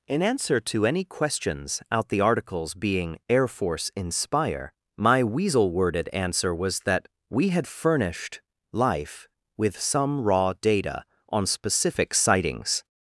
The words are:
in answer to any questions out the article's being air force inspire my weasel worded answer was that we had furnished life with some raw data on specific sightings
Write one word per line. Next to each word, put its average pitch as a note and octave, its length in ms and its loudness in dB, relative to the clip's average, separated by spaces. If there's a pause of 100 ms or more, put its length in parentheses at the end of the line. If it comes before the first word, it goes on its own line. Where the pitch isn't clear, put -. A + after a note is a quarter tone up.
in D3 140 0
answer G3 380 0
to A2 260 0
any E3 180 0
questions F2 760 -4 (100)
out A2 180 0
the G2 120 0
article's G2 520 0
being F2+ 460 -2 (100)
air B2+ 180 4
force F2 480 -4
inspire F2 800 -4 (240)
my B2 260 4
weasel B2 480 2
worded E2+ 380 0
answer F2+ 440 -2
was F2+ 280 -2
that F#2 260 0 (220)
we E3 200 0
had F3 180 0
furnished - 760 -2 (320)
life G2+ 540 -2 (300)
with G#2+ 220 0
some C#3+ 420 0
raw F#2+ 400 2
data G2+ 420 0 (260)
on G2+ 160 2
specific - 680 -2
sightings E2 680 2 (220)